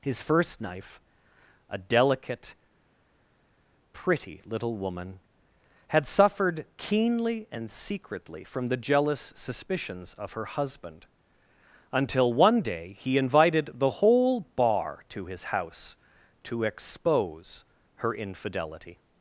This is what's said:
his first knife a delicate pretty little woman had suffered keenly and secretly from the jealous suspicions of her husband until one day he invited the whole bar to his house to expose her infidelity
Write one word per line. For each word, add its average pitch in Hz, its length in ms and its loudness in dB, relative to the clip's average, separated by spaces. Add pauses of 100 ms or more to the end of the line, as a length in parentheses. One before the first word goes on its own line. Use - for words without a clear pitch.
his 131 220 -4
first 165 360 2
knife 95 400 -12 (680)
a 98 80 -6
delicate 123 760 2 (1400)
pretty 139 520 -2
little 113 320 -4
woman 92 440 -6 (680)
had 156 160 4
suffered 185 640 2 (100)
keenly 226 720 0
and 113 220 -8
secretly - 720 -10
from 123 240 -6
the 127 100 0
jealous 143 600 0
suspicions - 800 -8
of 104 180 -10
her 110 120 -6
husband 90 640 -6 (840)
until 131 400 2
one 202 280 6
day 92 320 -6
he 131 260 0
invited 151 560 4
the 131 280 0
whole 247 380 6
bar 101 680 0
to 95 180 -8
his 90 180 -10 (100)
house 87 400 -6 (480)
to 117 220 -4
expose 104 1000 -2 (360)
her 113 120 -2
infidelity 92 840 -8 (220)